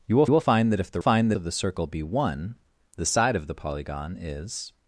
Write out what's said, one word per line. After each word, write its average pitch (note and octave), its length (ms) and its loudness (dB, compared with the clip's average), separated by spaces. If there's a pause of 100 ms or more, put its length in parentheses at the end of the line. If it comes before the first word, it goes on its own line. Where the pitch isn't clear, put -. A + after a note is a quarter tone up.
You G#2 80 2
will D3 140 6
will D#3 100 6
find A2+ 340 4
that G2 80 0
if F2 100 -4
the F2 100 -4
find A2+ 360 4
of F2+ 100 -4
the E2 80 -4
circle F2 340 -2
be D#2 160 -6
one, F2+ 540 -4 (400)
the E2 80 -4
side A#2 320 2
of D2+ 100 -4
the D2 80 -8
polygon D2 640 -8
is D#2 560 -10 (140)